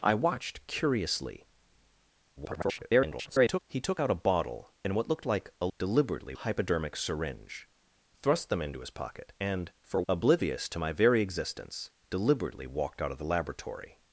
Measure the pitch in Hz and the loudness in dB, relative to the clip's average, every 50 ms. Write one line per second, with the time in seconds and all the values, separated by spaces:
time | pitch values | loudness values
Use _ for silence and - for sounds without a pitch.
0 | - 107 110 107 143 165 151 - - - - - - - - - - 147 131 110 | 4 4 4 4 4 2 0 0 -6 -10 -10 -12 -12 -8 -4 0 2 2 2 2
1 | 87 78 - - 69 58 50 50 - _ _ _ _ _ _ _ _ _ _ _ | 0 0 -2 -4 -4 -8 -10 -12 -20 _ _ _ _ _ _ _ _ _ _ _
2 | _ _ _ _ _ _ _ - - - - 80 - 95 - - - - 113 127 | _ _ _ _ _ _ _ -14 -10 -10 -6 -2 -2 -2 -2 -4 0 4 4 4
3 | 135 - - - - - - 131 127 113 - 185 _ _ - 135 - - 185 - | 6 4 -2 -8 -10 0 4 4 4 6 4 -2 _ _ -6 -4 -2 -2 0 0
4 | 147 123 98 82 - 101 92 87 78 62 60 55 - - _ _ - 95 95 107 | 2 0 0 2 4 4 4 4 2 0 -6 -10 -12 -18 _ _ -4 -2 0 0
5 | 117 - 160 - - 123 107 95 - - _ _ 90 92 - _ 95 95 107 143 | 0 0 -2 -2 0 0 0 0 -2 -6 _ _ -2 -2 -2 _ -2 2 2 2
6 | 143 117 82 - - 64 67 - - 117 101 - 98 90 87 80 78 73 - - | 2 2 -2 -6 -6 -12 -12 -6 -4 -2 0 0 0 0 0 0 0 -4 -6 -6
7 | - - 80 76 80 73 64 52 52 50 - - - _ _ _ _ _ _ _ | -4 -4 -2 -2 -2 -4 -4 -10 -14 -16 -16 -16 -16 _ _ _ _ _ _ _
8 | _ _ _ _ - 135 160 165 - - - 87 78 73 65 64 64 - _ - | _ _ _ _ 2 2 2 2 0 -2 -2 -2 -2 -4 -6 -8 -10 -10 _ -8
9 | 67 57 - - - - - _ 98 98 98 92 87 - _ _ _ - - 92 | -8 -8 -8 -14 -16 -16 -10 _ -4 -2 -2 -2 -4 -6 _ _ _ -2 -2 0
10 | 90 - 92 87 101 127 165 165 - 76 64 64 - - - 85 80 80 82 78 | 2 2 0 2 6 6 6 6 4 -2 -2 -4 -6 -6 -4 -4 -4 -4 2 6
11 | 107 120 123 113 104 92 87 85 76 - - - - - - - - - _ _ | 6 6 6 6 2 0 -2 -4 -6 -6 -8 -10 -12 -12 -12 -12 -12 -14 _ _
12 | _ _ - 95 101 123 147 120 92 67 - - 67 64 65 73 73 69 - - | _ _ -2 0 4 2 2 2 0 -6 -6 -8 -10 -6 -4 -4 -4 -4 -2 -4
13 | 80 71 67 65 76 78 85 87 80 - 80 - - - 52 50 98 - - _ | -4 -4 -4 -6 -2 0 0 0 0 -4 -8 -10 -10 -10 -10 -10 -12 -16 -20 _
14 | _ _ | _ _